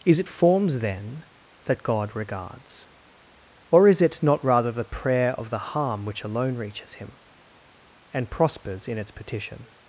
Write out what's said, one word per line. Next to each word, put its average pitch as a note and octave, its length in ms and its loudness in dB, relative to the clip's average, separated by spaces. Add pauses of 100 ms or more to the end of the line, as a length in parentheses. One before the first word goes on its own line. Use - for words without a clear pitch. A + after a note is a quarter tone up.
is E3+ 140 6
it F#3 100 -4
forms F3 520 2
then G#2+ 460 -6 (400)
that - 180 -2
God G#2+ 320 -2
regards? G2+ 720 -10 (800)
or F#3 180 8
is F#3 140 6
it D#3+ 200 2
not D3 220 2
rather A#2+ 280 4
the A#2 120 -4
prayer B2+ 500 0
of A2+ 160 -10
the A2 80 -4
harm A#2 460 -4
which G#2 200 -8
alone B2 320 -2
reaches G#2 380 -10
him, - 220 -16 (960)
and B2 180 -4
prospers G#2+ 580 -2
in A#2 100 -4
its G#2 140 -8
petition? A2+ 560 -10 (200)